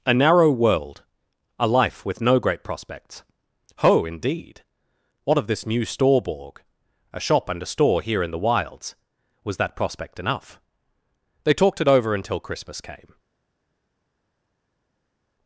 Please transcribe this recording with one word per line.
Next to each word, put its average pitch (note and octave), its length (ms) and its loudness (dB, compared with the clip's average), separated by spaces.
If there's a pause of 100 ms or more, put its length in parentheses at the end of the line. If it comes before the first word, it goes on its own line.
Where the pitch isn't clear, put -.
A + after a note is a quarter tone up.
A B2 120 2
narrow D#3+ 340 6
world, G2 540 0 (560)
a A#2+ 80 2
life A2+ 400 0
with F#2+ 140 -6
no B2 180 4
great F#2+ 240 -2
prospects? - 580 -12 (560)
Ho, D#3+ 260 4
indeed! E2 580 -8 (640)
What D3+ 120 2
of B2 80 -2
this G#2+ 180 -4
new A2+ 180 -2
Storborg, G2+ 760 0 (560)
a F#2 60 -10
shop - 280 0
and F2 140 -6
a F2+ 60 -10
store A2 340 0
here G#2 220 -2
in E2 80 -6
the E2 80 -8
wilds G2 560 -4 (480)
was G2+ 140 -6
that F#2+ 180 -4
prospect - 440 -6
enough? - 400 -6 (840)
They D3+ 100 2
talked F#3+ 280 2
it D3 60 2
over A#2 280 4
until F#2+ 240 -4
Christmas - 420 -12
came.... - 320 -18 (2250)